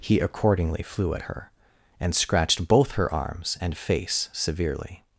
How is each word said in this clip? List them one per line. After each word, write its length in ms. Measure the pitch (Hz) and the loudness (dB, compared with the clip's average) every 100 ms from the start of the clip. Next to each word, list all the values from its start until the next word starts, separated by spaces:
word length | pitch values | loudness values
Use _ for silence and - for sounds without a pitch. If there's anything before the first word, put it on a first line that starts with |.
He 180 | - 107 | 4 2
accordingly 640 | - - 107 92 82 78 | 2 2 2 4 2 -2
flew 320 | - - 90 | -6 -2 -2
at 100 | - | -2
her, 280 | - - - _ _ _ _ _ | -6 -10 -14 _ _ _ _ _
and 160 | 87 | -2
scratched 520 | - - 95 80 - 85 | 0 2 2 2 0 4
both 260 | 113 135 | 4 4
her 200 | - 90 | 0 0
arms 440 | 78 - - 85 - | -2 -4 -8 -8 -4
and 160 | 90 80 | -4 -4
face 520 | - 85 92 - - | -2 -2 0 -4 -4
severely. 720 | - - 80 82 69 73 - _ | -4 -4 -2 -2 -2 -8 -14 _